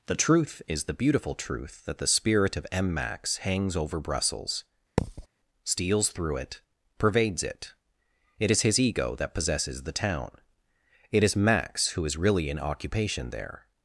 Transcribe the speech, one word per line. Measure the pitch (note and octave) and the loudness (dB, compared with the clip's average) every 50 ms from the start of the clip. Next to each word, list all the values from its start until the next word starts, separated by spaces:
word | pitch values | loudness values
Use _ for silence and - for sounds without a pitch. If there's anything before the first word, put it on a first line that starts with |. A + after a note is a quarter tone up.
| _ | _
The | - F#2 | -4 -2
truth | - - - D#3+ E3+ D#3 - - - - | 0 4 4 4 4 4 0 -6 -14 -6
is | - D#2+ D2 - | -4 -4 -4 -4
the | - D2 | -6 -4
beautiful | - A#2+ C#3+ C#3+ A#2+ - D2 C#2 | 0 0 2 2 0 -2 -4 -8
truth | - - - C2+ A#1 C2 - - - _ | -8 -6 -6 -6 -6 -6 -12 -14 -12 _
that | - D#2+ - | -10 -6 -4
the | C#2+ | 0
spirit | - - - _ A2 A2 G#2 G2 F#2+ - | 0 0 2 _ 2 4 4 4 2 0
of | E2+ - - | -4 -6 -4
M. | - F#2 F#2+ F#2 | -2 0 0 0
Max | E2 D#2 B2 A2+ G2+ - - - - | 0 -2 -4 -4 -6 -6 -6 -6 -6
hangs | - - G2 F#2+ F#2+ G2 F#3+ E2+ | -4 -2 -2 0 0 0 0 -2
over | E2+ D#2 D2 E2+ D#2+ | -2 -2 -2 -4 -6
Brussels, | C#2+ D#2 C#2+ B1+ - - - G#1 G1+ - - - - _ _ _ _ _ _ - - - - - - _ _ _ _ _ _ _ _ | -4 -4 -2 0 0 -2 -2 -2 -6 -6 -6 -6 -8 _ _ _ _ _ _ -2 -2 -2 -8 -16 -18 _ _ _ _ _ _ _ _
steals | - - - F2+ F2+ G2+ G#2 G#2 | -4 -2 -2 2 2 2 2 2
through | - - - E2+ D#2 C#2+ | 0 -2 -2 -2 -2 -2
it, | B1+ C2 - - - _ _ _ _ _ _ _ | -2 -4 -8 -14 -18 _ _ _ _ _ _ _
pervades | _ - G#2+ G2 A#2 A2+ A2 F2 - - | _ 2 4 4 4 2 2 0 -4 -4
it. | A#1 - _ - - - _ _ _ _ _ _ _ _ _ _ _ _ _ | -6 -6 _ -14 -18 -18 _ _ _ _ _ _ _ _ _ _ _ _ _
It | A2 G2+ | 2 4
is | A2 - | 4 4
his | - A2+ G#2 - | 4 4 4 4
ego | C3 A#2 - - B1+ A#1+ B1 | 2 2 2 0 -2 -2 -2
that | C2 D#2 C#2+ _ | -4 -6 -4 _
possesses | E2+ D#2 E2+ D2+ D2 - C#2+ C2 C2 C2+ | -2 0 0 0 0 -2 -6 -6 -8 -8
the | D#2 | -8
town. | D#2 - - G#2 F2 C#2 A1+ - - _ _ _ _ _ _ _ _ _ _ _ _ _ _ _ | -4 -2 -2 0 -2 -2 -4 -8 -12 _ _ _ _ _ _ _ _ _ _ _ _ _ _ _
It | - G#2 G#2+ | 4 4 6
is | G2 - | 6 4
Max | G#2 G2+ G#2+ A2+ G2+ - - _ - - - | 4 4 6 4 4 0 -4 _ -2 -2 -2
who | - G2 D#2+ | 0 -2 -2
is | D2+ D2+ | -2 -2
really | D#2+ E2+ G#2+ G2+ F2+ D#2+ | 2 2 4 4 4 0
in | C#2+ C#2+ | 0 -4
occupation | D2+ C#2 D2 D2 - - - - A2 G#2+ G2 - - C2 A#1+ | -2 -2 -4 -4 -4 -6 -4 -2 -2 -2 -2 -2 -4 -6 -6
there. | - - - - - - _ _ _ _ | -8 -8 -10 -10 -12 -16 _ _ _ _